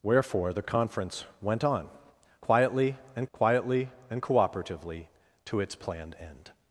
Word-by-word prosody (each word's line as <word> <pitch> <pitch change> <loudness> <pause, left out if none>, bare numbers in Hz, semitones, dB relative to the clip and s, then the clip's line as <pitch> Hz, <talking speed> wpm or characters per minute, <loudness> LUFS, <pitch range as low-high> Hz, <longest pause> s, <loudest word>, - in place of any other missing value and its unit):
Wherefore 110 -6 +3
the 105 - -4
conference 110 -5 -2 0.2
went 110 +5 -1
on, 135 - +1 0.5
quietly 130 +3 +4 0.2
and 125 +2 -3
quietly 125 +3 +2 0.2
and 120 +2 -4
cooperatively, 85 -8 0 0.4
to 110 - -1
its 100 - -4
planned 80 -1 -9
end. 80 -3 -18
115 Hz, 125 wpm, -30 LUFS, 90-130 Hz, 0.5 s, quietly